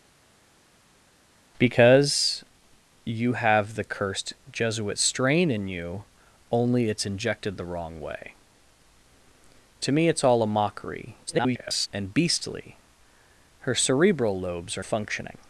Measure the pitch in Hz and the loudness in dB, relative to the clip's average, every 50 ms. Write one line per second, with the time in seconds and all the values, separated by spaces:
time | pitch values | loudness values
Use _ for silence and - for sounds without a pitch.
0 | _ _ _ _ _ _ _ _ _ _ _ _ _ _ _ _ _ _ _ _ | _ _ _ _ _ _ _ _ _ _ _ _ _ _ _ _ _ _ _ _
1 | _ _ _ _ _ _ _ _ _ _ _ - 120 123 - - 117 120 131 139 | _ _ _ _ _ _ _ _ _ _ _ 2 2 2 6 8 8 10 10 8
2 | 143 147 - - - - - - - _ _ _ _ _ - _ _ _ _ _ | 6 4 0 0 0 -2 -2 -6 -12 _ _ _ _ _ -20 _ _ _ _ _
3 | _ - 113 110 120 123 117 110 117 110 107 107 107 110 110 110 98 - - - | _ -8 -4 -2 0 0 0 2 4 4 4 4 4 0 -6 -8 -8 -8 -6 -4
4 | 104 98 95 - - - - _ _ - - - 117 113 107 113 107 101 - - | -4 -4 -4 -6 -8 -10 -16 _ _ -16 -4 -2 -2 -2 -2 -4 -4 -4 -2 -2
5 | - - - - 127 131 147 170 185 160 120 104 98 95 92 87 85 87 101 104 | -2 -2 0 2 2 2 4 4 2 2 0 -2 -4 -6 -6 -6 -6 -8 -8 -10
6 | - _ _ _ - - _ _ _ _ 117 120 120 123 123 123 120 110 104 - | -12 _ _ _ -20 -20 _ _ _ _ 0 2 2 2 2 2 2 0 0 -2
7 | - 107 98 98 110 113 104 - - 107 92 85 90 87 87 85 85 80 82 80 | -4 -6 -6 -2 -2 -2 -4 -2 -6 -8 -6 -6 -8 -6 -6 -8 -8 -8 -10 -10
8 | 73 71 - - - - - - _ _ _ _ _ _ _ _ _ _ _ _ | -10 -10 -10 -10 -12 -18 -20 -20 _ _ _ _ _ _ _ _ _ _ _ _
9 | _ _ - _ _ - _ _ - - - - _ _ _ - - - 135 156 | _ _ -20 _ _ -20 _ _ -20 -20 -20 -20 _ _ _ -6 -2 0 0 2
10 | 165 165 151 - - 131 123 117 113 107 107 107 104 101 - - - - - - | 2 2 0 2 2 4 4 4 2 0 2 0 0 0 -4 -8 -12 -10 -10 -12
11 | - 120 - - - - - 170 175 127 123 - - - - - - - - 104 | -12 -16 -18 -16 -16 -4 -2 0 0 0 -2 -4 -6 -8 -6 -6 -6 -4 -6 -6
12 | 101 95 101 143 170 165 - - - - - - - - - - _ _ _ _ | -6 -2 0 0 0 2 0 -2 -4 -8 -10 -10 -12 -16 -20 -20 _ _ _ _
13 | - _ _ _ _ _ _ _ _ _ _ _ - 131 120 - - - 131 135 | -20 _ _ _ _ _ _ _ _ _ _ _ -4 -4 -2 0 2 2 4 4
14 | 175 214 190 143 120 107 98 92 92 90 87 85 87 104 - 101 95 - - 107 | 4 4 4 2 0 0 0 -2 -4 -4 -6 -6 -8 -8 -10 -10 -6 -4 -4 -4
15 | 104 - - - - - - - - | -4 -6 -8 -10 -10 -12 -16 -18 -20